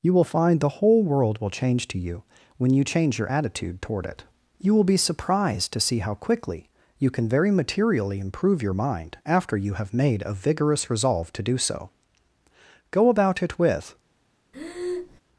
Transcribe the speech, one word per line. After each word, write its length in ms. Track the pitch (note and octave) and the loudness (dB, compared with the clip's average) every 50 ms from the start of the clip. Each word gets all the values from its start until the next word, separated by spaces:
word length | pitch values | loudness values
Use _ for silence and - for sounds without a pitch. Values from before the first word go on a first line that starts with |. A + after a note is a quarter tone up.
You 120 | - E3+ F#3 | 2 4 4
will 120 | F3+ D#3 | 4 2
find 360 | - - E3 E3 F3 E3+ D3 | 4 2 2 4 4 4 4
the 180 | C#3+ C#3+ - - | 2 -2 0 2
whole 220 | G#3 G#3+ A3+ A3+ | 4 6 6 6
world 380 | G#3 E3 C#3+ C#3 B2+ G#2+ A2 - | 4 2 2 2 2 2 0 -2
will 100 | A2 G2 | -4 -6
change 380 | - - B2+ B2+ B2 A#2+ - - | -4 -2 0 0 0 0 -2 -4
to 100 | - F#2 | -6 -6
you 240 | F2 F2 F2 - - _ _ - _ _ _ - | -6 -6 -8 -8 -12 _ _ -20 _ _ _ -2
when 160 | B2+ B2+ C3 | 2 2 4
you 100 | C#3 C#3 | 4 2
change 340 | B2+ - E3 E3 D3 A2 - | 0 0 0 0 0 0 -2
your 140 | A2 - | -4 -2
attitude 520 | C3 D3 D3+ G#2+ - - F#2+ F2+ F2+ F#2 | -2 -2 -2 -4 -6 -6 -8 -8 -8 -8
toward 240 | - - A2 G2 F2 | -8 -6 -6 -6 -6
it. 180 | - - - - _ _ _ _ _ _ _ | -8 -12 -14 -20 _ _ _ _ _ _ _
You 140 | - F#3+ G#3+ | 0 2 4
will 100 | G#3+ G3+ | 4 4
be 120 | F3 G3 | 4 2
surprised 760 | F3+ - - E3 - - - F#3 G3+ G3+ D#3+ G#2 F2+ - - | 2 2 -2 -4 -4 0 0 0 2 2 0 -2 -2 -6 -6
to 80 | - A2 | -4 -4
see 200 | - - B2+ A#2 | -2 0 -2 -2
how 140 | E2+ G#2+ G#2 | -2 -4 -6
quickly 540 | - - - A#3+ A#3 - - F2 E2 - _ _ _ _ _ _ _ | -6 -2 -2 -2 -2 -2 -8 -10 -10 -12 _ _ _ _ _ _ _
you 100 | C3+ B2+ | -2 0
can 180 | - - A#2 A2 | 0 0 0 2
very 220 | B2 C#3 F3 G#3 | 2 2 2 2
materially 680 | G3+ F#3 C#3 - - F#3+ G#3+ A#3 F#3+ A#2 G2+ G2 G2 G2 | 2 2 0 0 -2 0 0 2 0 0 -2 -2 -4 -6
improve 420 | G2 F#2+ - - - F#3+ G3+ D#3 | -6 -8 -6 0 2 2 2 2
your 120 | A2+ G2 | 0 -2
mind 460 | F#2 G2 A2+ C#3 A2 E2+ E2 D#2+ - - _ | 0 0 -2 -2 -4 -6 -8 -12 -16 -14 _
after 320 | D3 E3 F3+ F3+ - - | 0 0 0 2 0 -4
you 180 | G2+ G2 G2+ G2 | -2 -2 -4 -4
have 200 | F#2 A2 F#2+ - | -4 -6 -4 0
made 280 | A#2+ C#3 C#3+ A2+ G2+ - | 0 2 2 2 0 -4
a 80 | - G#2 | -6 -8
vigorous 560 | F#2+ - C#3 C#3 - D3 D3+ D3+ C#3+ - - | -4 -2 -2 0 0 0 0 0 -2 -2 -4
resolve 420 | B2 G#2 A#2+ C3 G#2+ E2+ E2 - - | -2 0 0 0 0 0 -4 -6 -8
to 80 | - | -6
do 160 | G2 A2+ B2+ B2+ | -4 -2 -2 -2
so. 320 | - - - - - - _ _ _ _ _ _ _ _ _ _ _ _ _ _ _ - _ _ _ _ | -2 -4 -6 -8 -10 -16 _ _ _ _ _ _ _ _ _ _ _ _ _ _ _ -20 _ _ _ _
Go 180 | - F#3+ A3 B3 | 0 4 4 4
about 320 | A#3 G#3+ G3 F#3+ F#3 - | 4 4 2 2 2 0
it 160 | F3+ E3+ - - | -4 -4 0 2
with 380 | F3 E3 F2 D#2 - - - _ _ _ _ _ _ _ _ _ _ _ _ C4 D#4 E4+ F4 F4 F4+ F4+ F4+ F4+ F4+ - - _ _ _ _ | 2 2 2 0 -6 -12 -20 _ _ _ _ _ _ _ _ _ _ _ _ -16 -16 -14 -10 -8 -6 -4 -6 -6 -8 -14 -20 _ _ _ _